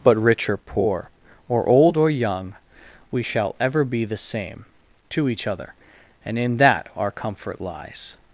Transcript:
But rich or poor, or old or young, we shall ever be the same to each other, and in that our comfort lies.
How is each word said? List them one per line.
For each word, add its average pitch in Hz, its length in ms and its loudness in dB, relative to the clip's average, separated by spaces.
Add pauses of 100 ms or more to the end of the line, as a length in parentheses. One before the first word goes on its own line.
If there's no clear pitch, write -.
But 110 180 6
rich 113 280 2
or 101 80 -2
poor, 98 540 -4 (360)
or 120 220 -2
old 156 260 6
or 156 140 2
young, 98 460 -4 (560)
we 123 100 -2
shall 110 400 -2
ever 135 240 0
be 117 200 -2
the 107 140 -6
same - 460 -6 (460)
to 151 180 0
each 117 180 -4
other, 95 280 -6 (500)
and 110 140 -4
in 120 180 0
that 123 400 4
our 98 160 -2
comfort - 480 -8
lies. 78 540 -10 (200)